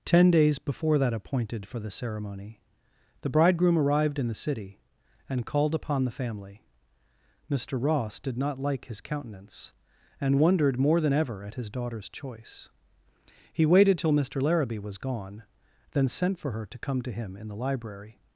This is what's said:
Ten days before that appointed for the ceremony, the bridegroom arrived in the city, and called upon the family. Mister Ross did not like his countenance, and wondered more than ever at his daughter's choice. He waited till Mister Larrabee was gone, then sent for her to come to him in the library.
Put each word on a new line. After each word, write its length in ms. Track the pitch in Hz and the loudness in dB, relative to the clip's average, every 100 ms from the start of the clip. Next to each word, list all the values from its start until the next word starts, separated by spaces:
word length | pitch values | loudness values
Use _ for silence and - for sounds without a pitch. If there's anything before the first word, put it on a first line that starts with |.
Ten 260 | - 175 180 | 4 6 8
days 280 | 165 151 143 | 8 4 2
before 380 | - - 156 151 | -4 -4 0 2
that 160 | 131 | 2
appointed 520 | 113 - 131 110 113 | -2 -4 -4 -4 -6
for 140 | 95 120 | -8 -8
the 120 | 104 | -6
ceremony, 680 | - 120 107 104 98 101 113 _ _ _ _ _ _ | -6 -6 -6 -8 -10 -12 -16 _ _ _ _ _ _
the 80 | 139 | -2
bridegroom 480 | 151 170 170 175 170 | 4 4 4 2 4
arrived 420 | 143 147 151 143 | 2 2 0 0
in 80 | 120 | -4
the 80 | |
city, 440 | 107 - 123 98 - _ _ _ _ - | -2 -4 -6 -8 -16 _ _ _ _ -6
and 160 | 131 | -4
called 300 | 117 147 151 | -2 0 0
upon 300 | 156 - 139 | -2 -2 -2
the 60 | 127 | -2
family. 540 | - 123 104 98 101 _ _ _ _ _ _ _ _ _ | -2 -6 -6 -12 -18 _ _ _ _ _ _ _ _ _
Mister 280 | 139 - 131 | -4 -2 -2
Ross 420 | 139 151 110 - | 0 0 -2 -6
did 180 | 135 120 | -6 -2
not 220 | 143 131 | -4 -2
like 260 | 139 139 | -4 -4
his 140 | - 110 | -6 -10
countenance, 760 | - 147 127 98 98 - - _ _ _ _ _ | -6 -8 -6 -14 -12 -14 -14 _ _ _ _ _
and 200 | 139 139 | 2 4
wondered 400 | 160 185 143 123 | 4 4 4 4
more 200 | 139 170 | 4 4
than 140 | 151 | 2
ever 300 | 139 139 98 | 2 0 -6
at 100 | 104 | -8
his 160 | 127 110 | -8 -8
daughter's 400 | 127 120 117 - | -6 -6 -8 -10
choice. 600 | - 135 113 - - - _ _ _ _ _ _ _ _ | -12 -12 -12 -16 -16 -18 _ _ _ _ _ _ _ _
He 120 | - | 0
waited 320 | 156 180 196 175 | 6 8 6 4
till 140 | 160 | 2
Mister 300 | 147 135 139 | 2 0 -2
Larrabee 380 | 139 170 127 110 | 0 0 0 -4
was 180 | 101 98 | -8 -8
gone, 460 | 135 120 98 104 - _ _ _ _ | -6 -6 -8 -14 -18 _ _ _ _
then 160 | 147 135 | 0 2
sent 320 | - 180 190 | 2 0 -2
for 120 | 143 | -6
her 140 | 110 | -6
to 140 | 107 - | -8 -8
come 240 | - 131 | -4 -4
to 80 | 123 | -4
him 260 | 104 104 98 | -6 -8 -8
in 100 | 110 | -10
the 80 | |
library. 680 | 104 127 135 113 101 107 _ _ | -6 -4 -4 -6 -12 -16 _ _